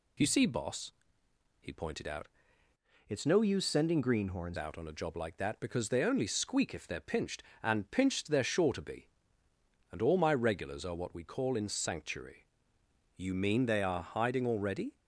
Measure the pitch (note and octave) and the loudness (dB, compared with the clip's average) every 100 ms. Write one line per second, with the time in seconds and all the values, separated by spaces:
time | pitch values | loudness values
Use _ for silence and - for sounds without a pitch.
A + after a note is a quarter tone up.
0 | _ - D3+ C#4 A#3 A#2 D2+ - - _ | _ 0 2 4 4 2 -4 -8 -12 _
1 | _ _ _ _ _ _ - - D#2+ D2+ | _ _ _ _ _ _ -16 -8 -6 -6
2 | D#2 D2+ - _ _ _ _ _ _ _ | -8 -8 -10 _ _ _ _ _ _ _
3 | _ - C#3 G3 G#3+ G3 - D3 D#3+ E3 | _ -2 4 6 6 2 2 2 2 2
4 | B2+ A2+ F#2+ F#2 F2 E2+ D#2 E2 D#2+ D2+ | 4 2 0 -4 -6 -4 -6 -8 -10 -6
5 | E2+ E2 E2 - G2 - A#2 B2+ A2 B2+ | -6 -4 -8 -4 -4 -4 -4 -4 0 0
6 | F#3+ C4 A2 - - C4+ B3 - - F2 | 2 0 0 -2 0 0 0 -4 -8 -8
7 | - A#3 - - - - A2 G#2+ G2+ - | -2 -2 -2 -8 -14 -6 0 0 2 4
8 | C4+ - - D3 A#2 - D#3 F#2 C#2 C2 | 4 2 0 0 2 4 2 2 -8 -12
9 | - _ _ _ _ _ _ _ _ - | -16 _ _ _ _ _ _ _ _ 0
10 | A#2 F#3 D#3+ C#3+ A#2 F#2+ C#2+ C#2+ F2+ E2+ | 2 4 4 4 2 0 -4 -6 -6 -6
11 | F2+ F2 E2 - C3 A#2+ G#2 - - F2 | -6 -8 -10 -4 -2 -2 -2 -4 -4 -4
12 | - D2 C2 - _ _ _ _ _ _ | -8 -10 -10 -18 _ _ _ _ _ _
13 | _ - F#2 F#2 G2+ A2 B2 G#2+ F#2+ F2 | _ -8 -4 0 2 2 2 2 2 -2
14 | E2+ A2 A#2 B2+ B2 A2 G2 A2 B3+ _ | -2 0 0 0 0 0 0 -2 -6 _